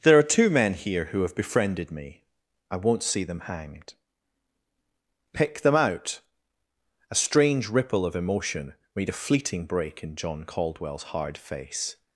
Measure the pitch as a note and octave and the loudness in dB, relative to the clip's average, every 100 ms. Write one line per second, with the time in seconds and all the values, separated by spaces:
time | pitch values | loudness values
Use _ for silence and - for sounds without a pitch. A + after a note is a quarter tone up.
0 | D#3+ D3+ D3 - A3+ D3 G#2+ F2+ G#2 F2+ | 10 8 8 4 6 6 4 0 -2 -2
1 | D#2+ G2 F2+ - G2+ B2 G2+ F2+ D#2+ D2+ | 0 0 -2 -2 0 0 0 -2 -6 -10
2 | C#2 - _ _ _ _ _ F2+ G#2+ A#2 | -12 -18 _ _ _ _ _ -2 0 0
3 | - G#2 F#2 E2+ - E2+ D2+ D2+ - - | -2 -4 -4 -8 -8 -10 -10 -16 -20 -20
4 | _ _ _ _ _ _ _ _ _ _ | _ _ _ _ _ _ _ _ _ _
5 | _ _ _ - D3 - C#3+ D3+ B2+ E2+ | _ _ _ -2 -2 2 4 4 2 0
6 | - - _ _ _ _ _ _ _ _ | -8 -12 _ _ _ _ _ _ _ _
7 | _ - - D3+ D3 C#3 G#2 A#2+ B2+ G2+ | _ -4 2 2 4 0 0 0 0 -2
8 | F2+ F2 F2+ G2 - E2 C#2 - _ G2+ | 0 -2 -2 -2 -4 -8 -10 -16 _ -6
9 | F#2+ - - C#3+ C#3+ F2+ E2 F2+ D#2 - | -6 -6 0 0 0 -8 -4 -4 -4 -8
10 | E2 D#2 E2+ D2+ - - E2 D#2 D2+ D2 | -12 -8 -6 -8 -8 -4 -4 -4 -10 -10
11 | - E2 D2+ D2 - C#2+ C#2 - - - | -8 -6 -6 -10 -12 -12 -10 -10 -10 -12
12 | _ | _